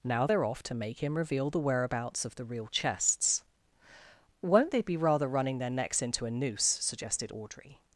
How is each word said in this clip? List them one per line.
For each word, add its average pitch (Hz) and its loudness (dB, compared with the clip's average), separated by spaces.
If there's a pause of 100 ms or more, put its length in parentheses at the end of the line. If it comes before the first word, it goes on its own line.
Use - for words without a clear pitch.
Now 123 0
they're 180 4
off 113 -4
to - -8
make 113 -4
him 151 0
reveal 147 0
the 170 0
whereabouts 123 0
of 117 -8
the 123 -10
real 113 -6
chests." - 2 (1000)
"Won't 214 6
they 247 2
be 175 -2
rather 151 4
running 131 0
their 123 -2
necks 127 -2
into 120 -2
a 113 -2
noose?" 120 0
suggested - -4
Audrey. 110 -14 (160)